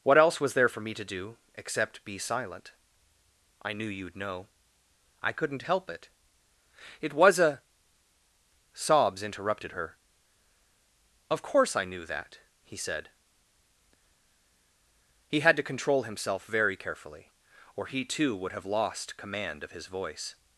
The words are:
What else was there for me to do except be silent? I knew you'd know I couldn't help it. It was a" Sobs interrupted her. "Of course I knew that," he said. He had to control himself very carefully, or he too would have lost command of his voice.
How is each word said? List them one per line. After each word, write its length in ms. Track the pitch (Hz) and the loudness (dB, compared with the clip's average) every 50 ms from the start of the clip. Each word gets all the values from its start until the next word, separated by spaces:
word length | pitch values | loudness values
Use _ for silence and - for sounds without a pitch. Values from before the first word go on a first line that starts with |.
| _ | _
What 140 | 135 139 | 10 10
else 240 | 156 156 170 170 - | 10 10 8 4 0
was 120 | 147 127 - | -2 0 4
there 160 | 139 127 113 | 4 4 4
for 120 | - 113 | 2 -2
me 120 | 107 110 107 | -8 -8 -8
to 100 | 110 104 | -8 -8
do 320 | 90 95 90 92 107 117 _ _ _ _ | -8 -6 -8 -8 -10 -12 _ _ _ _
except 500 | - - - - 123 110 - - - _ | -14 -10 -6 -2 -2 -2 -2 -4 -18 _
be 120 | 110 101 | -12 -10
silent? 560 | 95 - - 117 123 123 95 87 95 _ - - _ _ _ _ _ _ _ _ _ _ _ _ _ _ _ _ _ | -10 -4 -4 -4 -4 -4 -6 -10 -14 _ -20 -20 _ _ _ _ _ _ _ _ _ _ _ _ _ _ _ _ _
I 120 | - 104 107 | -8 -8 -6
knew 140 | 104 110 | -4 -6
you'd 280 | 110 98 95 95 90 _ | -6 -6 -8 -10 -12 _
know 320 | 95 98 101 92 90 95 _ _ _ _ _ _ _ _ _ _ _ _ _ _ _ | -8 -6 -6 -6 -8 -10 _ _ _ _ _ _ _ _ _ _ _ _ _ _ _
I 120 | - - - | -6 -4 -2
couldn't 300 | - 160 143 139 127 - | -2 -4 -4 -4 -8 -2
help 260 | - 190 190 - - | -2 -2 -2 -2 -8
it. 200 | 85 - - - _ _ _ _ _ _ _ _ _ _ _ _ _ - - - - - | -14 -14 -16 -20 _ _ _ _ _ _ _ _ _ _ _ _ _ -20 -20 -20 -14 -8
It 120 | - 156 143 | -8 -6 4
was 260 | 143 180 202 180 175 | 8 8 8 8 8
a" 240 | 175 151 139 123 _ _ _ _ _ _ _ _ _ _ _ _ _ _ _ _ _ _ _ _ _ _ _ | 4 4 2 -2 _ _ _ _ _ _ _ _ _ _ _ _ _ _ _ _ _ _ _ _ _ _ _
Sobs 480 | - - - 156 147 123 98 92 95 | -8 2 4 6 6 6 4 0 -4
interrupted 520 | 104 104 95 - 98 104 107 - - 82 - | -8 -8 -8 -4 -2 -2 -2 -2 -4 -8 -6
her. 240 | 90 82 82 - _ _ _ _ _ _ _ _ _ _ _ _ _ _ _ _ _ _ _ _ _ _ _ _ _ _ _ | -8 -8 -8 -10 _ _ _ _ _ _ _ _ _ _ _ _ _ _ _ _ _ _ _ _ _ _ _ _ _ _ _
"Of 140 | 160 - - | -4 -4 -2
course 320 | - - 285 254 - - | 4 6 6 6 6 2
I 80 | 107 95 | -2 -2
knew 220 | 90 92 90 82 | -2 -6 -10 -6
that," 340 | 80 78 73 - - - - - _ _ _ _ | -6 -6 -6 -6 -10 -18 -20 -20 _ _ _ _
he 140 | - 107 | -16 -10
said. 320 | - - - 82 76 - - _ _ _ _ _ _ _ _ _ _ _ _ _ _ _ _ _ _ _ _ _ _ _ _ _ _ _ _ _ _ _ _ _ _ _ _ _ _ _ _ _ _ _ | -8 -6 -4 -4 -6 -6 -12 _ _ _ _ _ _ _ _ _ _ _ _ _ _ _ _ _ _ _ _ _ _ _ _ _ _ _ _ _ _ _ _ _ _ _ _ _ _ _ _ _ _ _
He 140 | _ - 151 | _ -2 6
had 160 | 143 165 160 | 6 6 6
to 120 | 147 135 - | 6 0 -4
control 340 | 139 120 - 147 143 135 117 | -6 -2 0 2 2 2 0
himself 420 | 113 104 - - 113 98 92 - | -4 -8 -6 -4 -4 -4 -4 -6
very 320 | - 107 110 110 101 95 | -2 0 2 2 2 0
carefully, 560 | - - - 78 - - 76 76 - - _ _ _ _ _ - - - - _ | -2 -8 -8 -8 -8 -12 -18 -18 -18 -20 _ _ _ _ _ -20 -20 -20 -14 _
or 120 | - 98 | -10 -8
he 180 | - 131 131 127 | -6 -4 -6 -4
too 320 | - - - 156 135 110 | -4 -2 0 0 0 0
would 160 | 92 92 92 98 | -2 -6 -6 -6
have 120 | 101 87 | -8 -6
lost 520 | 95 104 110 107 92 82 - - - - | -2 0 0 0 0 -2 -8 -12 -12 -12
command 480 | - - 101 98 104 101 85 76 76 82 | -12 -10 -8 -6 -6 -6 -6 -6 -8 -12
of 80 | - - | -12 -12
his 140 | 87 76 | -14 -12
voice. 480 | 85 90 95 92 80 76 - - - - _ _ _ _ | -8 -8 -6 -6 -6 -8 -10 -12 -14 -14 _ _ _ _